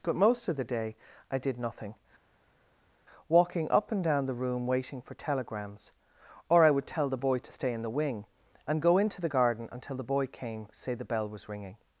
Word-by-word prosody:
But 165 Hz, -, 0 dB
most 230 Hz, +4 st, +4 dB
of 170 Hz, -, 0 dB
the 135 Hz, -, -2 dB
day 110 Hz, -2 st, -4 dB, 0.3 s
I 135 Hz, -, 0 dB
did 130 Hz, -1 st, -2 dB
nothing, 115 Hz, -3 st, -6 dB, 1.3 s
walking 170 Hz, -1 st, +4 dB
up 210 Hz, -, +4 dB
and 200 Hz, -4 st, 0 dB
down 145 Hz, -4 st, +2 dB
the 130 Hz, -, -2 dB
room 125 Hz, 0 st, -2 dB
waiting 130 Hz, +1 st, -1 dB
for -, -, -14 dB
telegrams, 105 Hz, -7 st, -4 dB, 0.6 s
or 170 Hz, -1 st, +9 dB
I 155 Hz, -, +9 dB
would 140 Hz, -1 st, +1 dB
tell 150 Hz, -4 st, -1 dB
the 130 Hz, -, -2 dB
boy 130 Hz, 0 st, +1 dB
to -, -, -8 dB
stay 130 Hz, -, -2 dB
in 115 Hz, -1 st, -5 dB
the 115 Hz, -, -3 dB
wing, 130 Hz, -5 st, -2 dB, 0.4 s
and 155 Hz, 0 st, 0 dB
go 170 Hz, +2 st, +6 dB
into 205 Hz, -1 st, +1 dB
the 170 Hz, -, 0 dB
garden 120 Hz, -6 st, +2 dB
until 130 Hz, +2 st, -8 dB
the 130 Hz, -, -6 dB
boy 135 Hz, +2 st, +1 dB
came 110 Hz, -4 st, -9 dB
say 125 Hz, -, -3 dB
the 125 Hz, +1 st, -8 dB
bell 110 Hz, -3 st, -2 dB
was 105 Hz, 0 st, -9 dB
ringing. 105 Hz, -1 st, -9 dB
130 Hz, 210 wpm, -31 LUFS, 115-155 Hz, 1.3 s, or